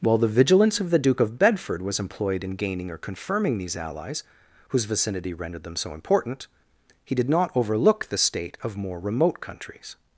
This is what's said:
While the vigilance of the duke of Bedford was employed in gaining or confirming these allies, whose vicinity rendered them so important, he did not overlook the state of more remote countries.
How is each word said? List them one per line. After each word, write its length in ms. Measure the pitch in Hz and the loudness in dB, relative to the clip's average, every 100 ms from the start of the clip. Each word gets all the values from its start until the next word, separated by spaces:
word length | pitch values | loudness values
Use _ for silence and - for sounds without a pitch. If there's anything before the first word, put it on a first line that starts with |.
While 140 | 110 113 | 4 4
the 240 | 113 110 | 4 6
vigilance 380 | 135 185 214 208 | 6 6 6 2
of 100 | 180 | 0
the 80 | 170 | 2
duke 240 | 135 127 | 4 2
of 180 | 110 117 | 0 4
Bedford 440 | 208 208 - 87 | 2 2 -4 -4
was 180 | 95 101 | -2 -4
employed 460 | 95 - 98 95 | -6 -2 -2 -2
in 100 | 95 | -4
gaining 340 | 95 98 92 90 | -4 -4 -4 -6
or 80 | 82 | -8
confirming 600 | - 92 - 208 202 107 | -10 -10 -4 -2 0 -2
these 180 | 90 | -4
allies, 480 | 85 80 76 85 147 - _ _ _ _ | -6 -6 -8 -8 -10 -12 _ _ _ _
whose 160 | 127 | -2
vicinity 480 | 104 107 - 95 90 | 0 -2 -2 -2 -6
rendered 300 | 85 85 85 | -6 -8 -10
them 120 | 82 | -10
so 180 | 85 90 | -10 -8
important, 540 | 78 - 196 117 135 - _ _ _ _ _ | -10 0 0 0 -10 -14 _ _ _ _ _
he 120 | _ | _
did 140 | 123 123 | 0 2
not 220 | 160 180 | 2 2
overlook 520 | 127 107 110 165 214 | 0 2 4 4 2
the 120 | - 98 | -4 -2
state 400 | - 95 87 - | -2 -2 -8 -8
of 140 | 117 98 | -8 -6
more 220 | 95 87 | -6 -4
remote 420 | 98 117 170 - | -4 2 0 0
countries. 560 | - 85 - - - - _ | -12 -12 -14 -14 -18 -18 _